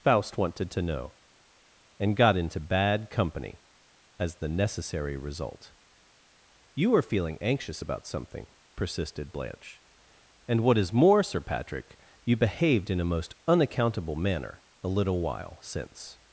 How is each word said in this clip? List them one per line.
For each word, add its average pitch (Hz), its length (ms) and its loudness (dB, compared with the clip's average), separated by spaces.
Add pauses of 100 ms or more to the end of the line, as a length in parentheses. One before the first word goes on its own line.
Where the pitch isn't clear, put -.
Faust 113 320 2
'wanted 90 360 -2
to 98 100 -2
know' 76 320 -4 (840)
and 104 180 2
got 113 180 6
into 87 240 -2
bad 101 520 0
company, 76 500 -4 (580)
as 85 180 -4
the 78 120 -4
necessary 80 680 -2
result." 69 580 -10 (1000)
"You 220 220 4
are 156 80 6
feeling 85 360 -2
anxious - 440 -4
about 67 260 -6
something," - 400 -10 (300)
persisted 73 560 -6
Blanche. 60 500 -10 (640)
"And, 113 140 2
what 120 160 6
is 95 160 2
more, 185 280 8
Sir 95 200 -2
Patrick, - 580 -8 (240)
you 117 140 2
behaved 117 520 2
in 90 120 0
a 85 40 0
most 85 300 -2 (120)
unaccountable 117 680 2
manner 78 480 -4 (220)
a 92 40 -2
little 95 300 0
while 76 420 -6
since." - 580 -12 (140)